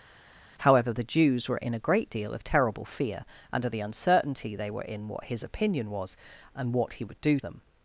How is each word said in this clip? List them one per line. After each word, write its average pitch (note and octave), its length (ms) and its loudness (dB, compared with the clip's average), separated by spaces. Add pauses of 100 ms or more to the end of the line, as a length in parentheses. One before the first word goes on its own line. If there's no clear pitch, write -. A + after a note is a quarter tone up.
(600)
However, B2 320 6
the A#2 120 -4
Jews C3 440 4
were B2 100 -2
in A#2+ 160 -4
a A2+ 60 -4
great G3 300 2
deal G#2+ 240 -4
of A2+ 100 -8
terrible A#2+ 420 2
fear, G#2 380 -4 (300)
under A#2+ 160 0
the A2+ 100 -4
uncertainty A#2+ 760 0
they G#2 140 -4
were G#2 140 -6
in G#2+ 240 -8
what - 180 -8
his A#2+ 180 -4
opinion D#3+ 460 -2
was, G2 280 -6 (380)
and B2 180 -4
what A#2+ 200 0
he - 100 -8
would - 180 -12
do D3 200 2
them. - 200 -12 (220)